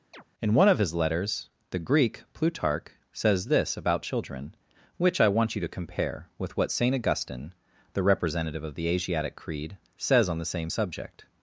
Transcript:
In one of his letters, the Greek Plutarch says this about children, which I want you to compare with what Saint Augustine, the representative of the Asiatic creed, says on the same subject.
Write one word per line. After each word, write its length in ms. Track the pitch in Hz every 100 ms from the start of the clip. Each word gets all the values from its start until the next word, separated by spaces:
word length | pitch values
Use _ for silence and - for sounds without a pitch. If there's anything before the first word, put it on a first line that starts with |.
| _ - - _
In 140 | 107
one 160 | 113 202
of 100 | 135
his 140 | 90
letters, 560 | 82 80 82 104 - - _ _
the 80 | 90
Greek 440 | 82 151 117 - -
Plutarch 560 | - 165 - 76 78 - _ _
says 360 | - 107 95 107
this 280 | 143 82
about 280 | - 87 85
children, 500 | - 123 87 65 73 - _ _ _ _
which 200 | 175 -
I 100 | 107
want 260 | 101 113
you 80 | 101
to 60 | 82
compare 600 | - 85 - 76 - - _
with 180 | 92
what 160 | - 90
Saint 240 | - 123
Augustine, 580 | 131 101 78 - 64 76 - _ _ _
the 80 | -
representative 600 | 95 98 85 80 80 76
of 120 | 78
the 120 | 73 82
Asiatic 480 | 90 - 80 73
creed, 440 | - - 76 78 98 _ _
says 320 | - 127 92
on 80 | 82
the 80 |
same 260 | 82 87 82
subject. 580 | - 101 - - - _ _